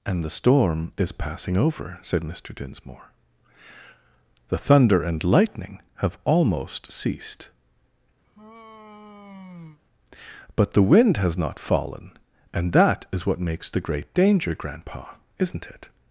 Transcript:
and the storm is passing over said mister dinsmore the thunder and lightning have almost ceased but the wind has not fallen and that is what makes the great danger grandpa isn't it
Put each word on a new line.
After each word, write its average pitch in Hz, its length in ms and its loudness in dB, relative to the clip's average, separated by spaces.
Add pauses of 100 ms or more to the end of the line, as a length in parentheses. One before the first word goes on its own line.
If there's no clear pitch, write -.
and 90 200 0
the 78 60 -4
storm 92 640 2
is 90 140 0
passing 80 460 -4
over 107 460 -2
said 85 200 -2
mister - 300 -10
dinsmore - 580 -14 (1400)
the 87 100 -2
thunder 113 460 6
and 82 220 -2
lightning 95 560 0 (160)
have - 260 -2
almost 135 680 0
ceased - 640 -6 (3000)
but - 200 0
the 101 80 6
wind 170 340 4
has 90 200 0
not 82 220 -4
fallen - 580 -4 (360)
and 87 180 -2
that 165 400 4
is 90 160 -4
what 87 140 -2
makes 82 280 -4
the 95 120 -2
great 76 320 -6
danger 180 420 2
grandpa - 600 -12 (240)
isn't - 280 -2
it - 220 -20 (220)